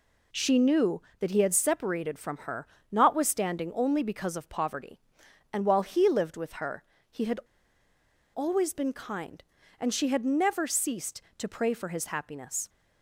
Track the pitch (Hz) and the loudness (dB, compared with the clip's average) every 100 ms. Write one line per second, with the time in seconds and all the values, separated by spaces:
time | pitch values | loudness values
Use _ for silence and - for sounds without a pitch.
0 | _ _ _ - - 254 254 311 208 170 | _ _ _ -4 2 4 6 4 2 0
1 | _ _ 185 202 196 180 - 330 208 170 | _ _ 0 4 4 4 2 0 -2 -2
2 | 156 143 - 147 - 123 - _ _ 208 | -4 -6 -8 -8 -6 -8 -10 _ _ 4
3 | 262 302 294 - 185 170 165 - 254 294 | 6 6 0 0 -2 -2 -4 0 2 2
4 | 220 202 190 165 - - 156 139 - - | 0 -4 -4 -6 -8 -4 -4 -4 -12 -20
5 | _ _ - _ _ 208 196 196 196 349 | _ _ -20 _ _ 0 4 4 4 4
6 | 392 247 165 165 165 - 143 - _ _ | 4 4 0 -4 -10 -6 -8 -8 _ _
7 | _ - 220 233 _ _ _ _ _ _ | _ -6 -4 -4 _ _ _ _ _ _
8 | _ _ _ - 302 370 339 - 277 - | _ _ _ -4 0 0 0 -2 -4 -4
9 | - 196 160 - _ _ _ _ 247 - | -8 -8 -8 -14 _ _ _ _ -4 0
10 | 269 262 247 285 381 392 311 - - 220 | 0 0 0 2 2 0 -2 -2 -2 -4
11 | - - _ - 208 - 233 226 180 165 | -8 -12 _ -10 -10 -2 -2 -2 -6 -6
12 | - 156 - 147 127 - - _ _ _ | -6 -8 -8 -14 -8 -8 -10 _ _ _